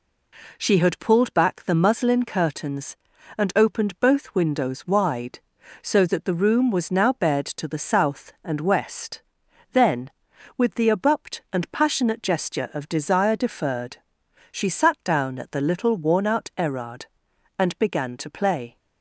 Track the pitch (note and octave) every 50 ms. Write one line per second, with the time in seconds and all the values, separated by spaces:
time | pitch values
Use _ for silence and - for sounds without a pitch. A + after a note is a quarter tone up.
0 | _ _ _ _ _ _ _ - - - - _ - - G#3 E3+ E3+ F3+ - _
1 | - - A3 A#3 B3 - _ E3+ E3 - - - - - F3 D#3+ E3+ G3+ A3+ -
2 | B3 A#3+ B3 B3 B3 - - F#3+ E3+ D3+ - - - C#3+ C#3 C#3 C#3+ - - _
3 | _ _ _ _ - - - - G#3 F#3 - - A3+ A3 _ - G#3 G3+ F3+ _
4 | - B3+ C#4 C#4 - - _ F#3 E3+ D#3 D3 D3+ C3+ B2+ C3 - - - F#3+ G#3
5 | G3+ E3 C3 A#2+ A#2+ B2 - - _ _ _ _ _ - - - - - - G#3
6 | F#3 E3+ F#3 E3+ _ - F3 E3 G3 G#3+ A3+ A#3+ B3+ B3+ G3+ F3+ E3+ - F3+ F#3
7 | G3+ B3 B3+ _ F#3+ D#3+ C#3+ C#3+ C#3 - - - - D3 - D3+ - - - G3+
8 | E3 C#3+ C#3 - - - _ _ _ - D#3 C#3+ D3+ F#3 G3+ D3 A2 - - -
9 | - - - - _ _ _ _ _ _ _ _ _ _ - B3+ B3 F#3+ C3 A#2+
10 | B2+ C3 _ _ _ _ _ _ - - _ - B3 A#3 _ - A3+ A3 A3 F3+
11 | - C#4 D4+ - _ - - - _ _ - F3+ E3 _ - - D4+ D4+ - -
12 | B3+ A3+ A3 - - - F3 D3 - - - D3+ C3 - - D3+ C#3+ _ - D#3+
13 | D3 - F#3+ F#3 G3 G#3+ A3 G#3+ B3+ A#3 - - E3 C#3 B2+ A#2+ B2 B2 - _
14 | _ _ _ _ _ _ _ _ _ _ - - - F#3+ - - - E4 D4+ _
15 | _ - E3 D3 C3+ C3 C3 C3 - - - C#3+ C#3+ D3+ F3+ - - A#3 A#3 F3+
16 | D3+ D#3 E3+ F#3 G3+ G#3 A3 A3 - - _ - F3 D3+ C3+ B2+ A#2+ A#2 A#2+ B2
17 | - _ _ _ _ _ _ _ _ _ _ - F#3+ F3+ - _ A3+ G3 - D#3+
18 | C3 B2 B2 - - D3+ - - G3+ G3 F3+ C#3 A#2+ A#2+ _ _ _ _ _ _